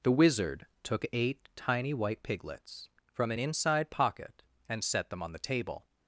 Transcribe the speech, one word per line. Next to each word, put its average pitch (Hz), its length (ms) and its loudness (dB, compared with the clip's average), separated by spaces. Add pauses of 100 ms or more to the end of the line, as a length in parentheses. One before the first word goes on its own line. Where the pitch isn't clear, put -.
The 127 80 6
Wizard 104 540 4 (160)
took - 320 -2
eight 120 420 -2
tiny 127 380 -2
white 110 300 -2
piglets - 680 -8 (240)
from 120 160 0
an 113 100 -2
inside 156 540 0
pocket - 520 0 (260)
and 113 140 -4
set - 260 0
them 90 120 -6
on 82 120 -6
the 82 60 -10
table. 110 500 -4 (180)